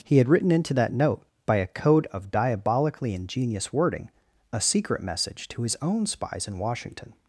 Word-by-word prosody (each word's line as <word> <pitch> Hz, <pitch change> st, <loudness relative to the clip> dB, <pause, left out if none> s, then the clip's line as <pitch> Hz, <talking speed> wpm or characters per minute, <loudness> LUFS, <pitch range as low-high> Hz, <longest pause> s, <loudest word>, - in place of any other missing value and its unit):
He 145 Hz, -, +4 dB
had 125 Hz, -2 st, +7 dB
written 175 Hz, +4 st, +5 dB
into 165 Hz, -3 st, +2 dB
that 120 Hz, -3 st, +2 dB
note 145 Hz, +5 st, +1 dB, 0.2 s
by 110 Hz, -, +3 dB
a 95 Hz, -2 st, 0 dB
code 150 Hz, +11 st, +3 dB
of 100 Hz, 0 st, -11 dB
diabolically 130 Hz, +1 st, 0 dB
ingenious 100 Hz, +3 st, -4 dB
wording -, -, 0 dB, 0.4 s
a -, -, -3 dB
secret -, -, +2 dB
message -, -, -4 dB
to -, -, -9 dB
his 115 Hz, -2 st, -1 dB
own 205 Hz, +8 st, -1 dB
spies 100 Hz, -, -4 dB
in 100 Hz, -3 st, -9 dB
Washington. 115 Hz, +5 st, -7 dB
120 Hz, 180 wpm, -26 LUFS, 100-150 Hz, 0.4 s, had